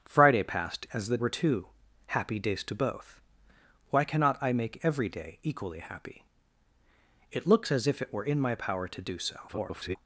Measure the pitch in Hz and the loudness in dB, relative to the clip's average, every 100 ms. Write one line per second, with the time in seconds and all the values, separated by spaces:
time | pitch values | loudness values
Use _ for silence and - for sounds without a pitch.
0 | - - 143 120 90 92 85 - - 120 | 2 8 8 8 0 -4 -4 -10 -8 -6
1 | 104 120 120 - 165 110 - _ _ _ | -2 0 0 0 0 0 -4 _ _ _
2 | - 120 95 110 104 95 - 104 131 - | -4 -4 -2 -2 -2 -4 -6 -2 -2 -4
3 | - - _ _ - - _ _ _ 139 | -16 -20 _ _ -20 -20 _ _ _ 0
4 | 147 156 143 - 135 123 113 - 165 143 | 2 4 2 2 0 0 -2 0 -2 0
5 | 107 87 80 - 156 - 95 80 - 92 | -2 -4 -10 -6 -6 -4 -8 -8 -12 -12
6 | - - _ _ _ _ _ _ _ _ | -12 -16 _ _ _ _ _ _ _ _
7 | _ _ _ 127 165 220 - 135 120 139 | _ _ _ -4 4 4 4 2 2 0
8 | - 107 135 147 131 113 - 95 92 - | -4 -4 -2 0 0 -2 -4 -4 -4 -8
9 | 95 90 - 80 - - 92 92 - 95 | -8 -6 -8 -10 -10 -8 -6 -8 -8 -8